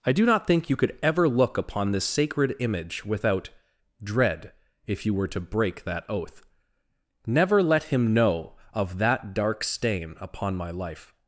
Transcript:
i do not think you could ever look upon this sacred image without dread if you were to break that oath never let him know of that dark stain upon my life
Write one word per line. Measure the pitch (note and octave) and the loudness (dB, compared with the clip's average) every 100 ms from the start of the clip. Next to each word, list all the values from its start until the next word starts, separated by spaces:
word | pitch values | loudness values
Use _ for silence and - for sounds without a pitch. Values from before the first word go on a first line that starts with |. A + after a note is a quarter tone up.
i | - | 0
do | C#3+ | 2
not | A#3 G#3+ - | 4 2 2
think | E3+ - | 0 2
you | |
could | C3 B2+ - | 0 0 0
ever | D3+ D#3+ E3 | -2 2 2
look | A#2+ B2+ - | 4 2 2
upon | - G#2 G2+ | -4 -2 0
this | G2 | 0
sacred | - - D3+ - C3+ - | 0 0 0 0 -2 0
image | A#2+ F#2+ E2 - | -4 -4 -6 -10
without | G#2 G#2 A2 F#2+ - - _ _ _ _ | -4 -2 0 0 -4 -20 _ _ _ _
dread | G2+ A2 A#2 D#2+ - _ _ _ - | -4 2 2 0 -10 _ _ _ -6
if | G2+ | -2
you | G#2+ | 0
were | G2 F#2+ | 0 -2
to | F#2+ | -4
break | F2 A2 G#2 - | -4 -2 -2 -2
that | - F2 - | -8 -8 -6
oath | G#2 D#2+ - _ _ _ _ _ _ _ _ - | -6 -6 -14 _ _ _ _ _ _ _ _ -2
never | C3 F#3 G#3 | 2 4 4
let | E3+ D#3 | 4 2
him | - C3 A#2 | 2 2 4
know | A2 A2+ E2 D#2+ - - | 6 4 2 -6 -18 -8
of | A2 F#2+ F#2 | -4 -4 0
that | A2 C3 G#2+ | 0 0 -4
dark | F#2+ G#2+ A2 | -2 -2 -2
stain | - - A#2 G2 D#2+ D#2+ | -6 -4 -2 -2 -6 -12
upon | F#2+ - G2+ | -14 -4 -4
my | F#2 F2 | -2 -6
life | F2 F2 D#2+ - _ | -6 -8 -10 -18 _